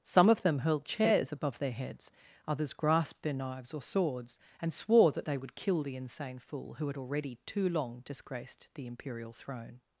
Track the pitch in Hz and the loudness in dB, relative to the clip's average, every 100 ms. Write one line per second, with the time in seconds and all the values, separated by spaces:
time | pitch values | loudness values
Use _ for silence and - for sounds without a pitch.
0 | - - 190 220 175 143 147 151 - - | 6 8 8 6 4 2 2 0 -2 0
1 | 220 202 147 147 147 - 139 113 127 - | 4 4 0 -4 -4 -2 -4 -4 -8 -8
2 | - _ - - - 139 147 - 151 160 | -14 _ -20 -14 -6 -4 -4 0 4 4
3 | 151 - 151 135 131 131 123 151 - 196 | 2 -6 -6 -4 -4 -8 -8 -8 -2 0
4 | 170 127 120 - _ _ 165 - - 226 | 0 -2 -8 -14 _ _ -2 -2 6 8
5 | 175 - - 139 127 - - 175 143 131 | 8 4 -4 -4 -4 -4 0 0 0 -6
6 | 127 - 135 127 - 131 127 127 147 139 | -8 -6 -8 -10 -10 -10 -8 -6 -6 -4
7 | 127 143 143 120 - 202 185 165 123 123 | -4 -4 -4 -10 -6 -2 0 0 -2 -8
8 | - 139 - 127 127 - - - 123 120 | -8 -8 -6 -10 -8 -16 -14 -10 -10 -8
9 | 139 117 117 117 - 123 117 123 _ _ | -8 -8 -10 -12 -10 -10 -10 -16 _ _